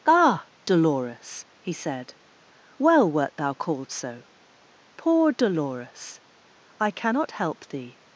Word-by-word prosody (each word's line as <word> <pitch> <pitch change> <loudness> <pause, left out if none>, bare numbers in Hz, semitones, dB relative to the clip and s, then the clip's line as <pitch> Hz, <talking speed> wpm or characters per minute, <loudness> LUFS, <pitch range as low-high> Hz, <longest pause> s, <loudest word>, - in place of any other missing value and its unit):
"Ah, 325 -3 +6 0.2
Dolores," 140 - 0 0.2
he 180 - -6
said, 135 -6 -8 0.6
"well 295 - +6
wert 150 -3 -1
thou 140 -2 -2
called 135 -3 -5
so. 120 -2 -8 0.7
Poor 325 -2 +3
Dolores! 150 - -3 0.6
I 215 -1 +1
cannot 235 +9 -1
help 165 -6 -5
thee." 125 -4 -11
160 Hz, 110 wpm, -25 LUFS, -, 0.7 s, Ah